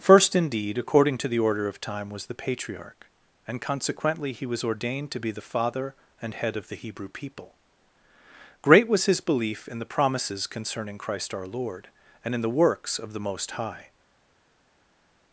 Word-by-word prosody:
First 195 0 +10
indeed, 115 - 0
according 145 0 +4
to 140 - -1
the 120 -3 -1
order 105 -2 +2
of 100 - -7
time, 105 -1 -6
was 100 -2 -8
the - - -8
Patriarch 125 +1 -7 0.4
and 120 +3 -6
consequently 140 +2 -2
he 115 - -8
was 120 -1 -3
ordained 120 +5 -3
to - - -4
be 110 0 -3
the 105 0 -11
father 130 +5 -3 0.3
and 115 -1 -7
head 115 -2 -3
of 105 -4 -7
the - - -7
Hebrew 105 -4 -11
people: 140 -1 -13 1.1
great 160 +11 +10
was 205 -4 +3
his 190 -3 +4
belief 115 -9 -1
in 120 - -9
the 115 - -8
promises 130 -9 0
concerning 110 -2 -6
Christ - - -5
our 95 - -7
Lord, 115 -2 -7 0.4
and 115 - -2
in 120 - -1
the 115 - 0
works 160 +8 +3
of 110 -1 -11
the 110 - -6
Most 100 -3 -4
High. - - -8
120 Hz, 175 wpm, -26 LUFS, 110-140 Hz, 1.1 s, First